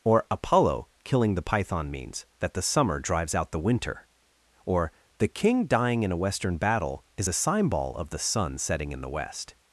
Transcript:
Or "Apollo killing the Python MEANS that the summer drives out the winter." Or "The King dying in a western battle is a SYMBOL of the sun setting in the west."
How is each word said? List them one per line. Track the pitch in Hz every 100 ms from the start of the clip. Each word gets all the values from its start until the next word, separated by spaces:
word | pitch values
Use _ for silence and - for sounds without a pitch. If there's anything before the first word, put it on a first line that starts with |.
Or | 113 110 -
"Apollo | - - 185 117 62 - _
killing | - 131 110
the | 90
Python | - 107 92 85 73
MEANS | 69 62 - - _
that | -
the | -
summer | - - 120 73
drives | - 85 82
out | 90 78
the | 80
winter." | 90 120 - - _ _ _ _ _ _
Or | - 90 82 _ _ _
"The | 110
King | - 208 254
dying | 175 117 120 117
in | 101
a | 85
western | 95 - 98 85
battle | 101 113 76 67 _ -
is | 92
a |
SYMBOL | 87 - 208 180 82 67 62
of | 78
the | 78
sun | - 113 82 67
setting | - 80 73
in | 67
the | 64
west." | 73 52 - - _ _